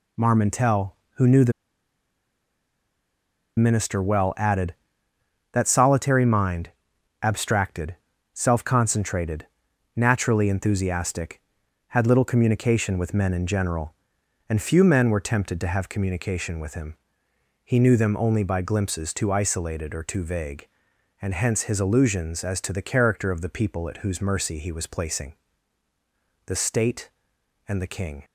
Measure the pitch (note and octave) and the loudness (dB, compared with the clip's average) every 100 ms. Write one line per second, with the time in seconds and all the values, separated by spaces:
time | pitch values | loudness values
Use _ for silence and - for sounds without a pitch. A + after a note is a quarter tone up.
0 | _ - A#2 A2+ G#2 - B2 G#2 G2 _ | _ -2 2 4 2 0 0 0 -2 _
1 | _ - B2 C3+ B2 - _ _ _ _ | _ 2 6 6 4 0 _ _ _ _
2 | _ _ _ _ _ _ _ _ _ _ | _ _ _ _ _ _ _ _ _ _
3 | _ _ _ _ _ - A#2 A2+ - G2+ | _ _ _ _ _ 0 2 2 0 -2
4 | F#2+ G#2 F#2 - G#2+ G2 F2 - _ _ | 0 2 0 0 0 0 -2 -8 _ _
5 | _ _ _ _ _ B2 A2+ - C3 C#3 | _ _ _ _ _ -2 0 4 4 4
6 | C#3 C3 B2 G#2+ F#2+ F2 E2+ _ _ _ | 2 2 4 4 2 -2 -8 _ _ _
7 | _ _ A2 G#2+ - G#2+ F#2+ - D#2+ F2+ | _ _ -4 -2 -2 0 0 -6 -10 -10
8 | _ _ _ - - A#2+ - B2+ A2+ A2 | _ _ _ -4 2 2 2 2 2 0
9 | G2 F#2 E2 D#2 - _ _ _ _ - | -2 -4 -4 -6 -10 _ _ _ _ 0
10 | A#2+ B2+ - G#2+ G#2 F#2+ G#2+ G2 F#2 F2 | 2 2 2 2 2 0 0 0 0 -2
11 | F2 - E2 - _ _ _ _ _ B2 | -4 -6 -10 -12 _ _ _ _ _ 0
12 | A#2 B2 B2+ B2 A#2 G#2+ A#2+ A#2 - F#2 | 4 4 4 2 4 2 0 0 0 -2
13 | F2+ G#2 F#2+ F2+ F2+ G2 F2+ E2+ D2+ _ | -2 0 0 0 -2 -2 0 -4 -6 _
14 | _ _ _ _ _ A2 - E3 F#3+ C3+ | _ _ _ _ _ -4 2 4 6 6
15 | A#2+ G#2 - A2 G2 F2 F2+ G2 F#2 G#2+ | 4 0 0 -2 -2 -4 -2 -2 -4 -4
16 | F#2+ F2+ - F2+ - E2 D#2 E2+ D#2 - | -2 -4 -4 -6 -6 -8 -10 -10 -12 -16
17 | _ _ _ _ _ _ _ B2 B2 A#2 | _ _ _ _ _ _ _ 4 6 6
18 | A2 G#2 A2+ A2 F#2+ F#2 F2+ G#2+ G2+ - | 4 2 0 0 0 -2 0 -2 -2 -4
19 | D#2 - G#2 G2 G2+ - E2 D#2+ D2+ E2 | -8 -4 -2 0 0 -2 -6 -6 -8 -8
20 | - G2+ E2+ F2 D2+ C#2+ - _ _ _ | -6 -6 -4 -6 -6 -10 -18 _ _ _
21 | _ _ G2+ F2 A#2+ G#2+ - G2+ F#2+ A#2+ | _ _ -6 -2 0 0 -2 -2 2 2
22 | C3 G2 D#2+ E2 F2+ F#2+ - F#2+ - C3 | 2 0 -6 -6 -6 -6 -6 -8 -2 2
23 | A#2+ G2+ G2 E2+ E2+ - G#2+ E2+ E2 - | 2 0 -4 -4 -6 -4 -4 -4 -8 -6
24 | G#2 F2+ G2 G2 - D#2 E2 D#2+ - - | -6 -4 -2 -2 -4 -6 -8 -8 -8 -8
25 | D#2+ - C2+ - _ _ _ _ _ _ | -6 -8 -10 -16 _ _ _ _ _ _
26 | _ _ _ _ - F#2+ - A#2+ A#2 A#2+ | _ _ _ _ -8 -4 -2 0 0 -2
27 | - _ _ _ _ _ - G2 F2+ - | -14 _ _ _ _ _ -6 -6 -6 -6
28 | E2+ C#2+ - | -8 -10 -16